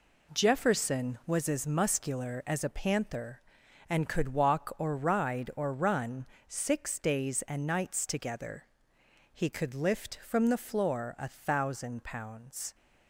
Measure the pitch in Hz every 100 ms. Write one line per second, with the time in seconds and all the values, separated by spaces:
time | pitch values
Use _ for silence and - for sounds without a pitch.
0 | _ _ _ 151 208 269 247 202 - 135
1 | 123 127 - 165 156 143 151 151 202 -
2 | - 131 123 123 - 151 143 - 190 202
3 | 214 120 117 127 _ _ _ - - 165
4 | 156 170 135 135 143 156 - - 156 143
5 | 151 202 139 127 123 - 143 131 185 175
6 | 117 131 131 - _ - - 302 - -
7 | 165 139 135 131 - 143 147 175 185 -
8 | - 143 123 117 113 107 _ _ _ _
9 | _ _ _ - 160 - 143 135 165 214
10 | - - - 226 233 240 - 214 190 123
11 | 117 - 135 - - 143 135 127 120 120
12 | - 120 110 113 123 - - _ _ _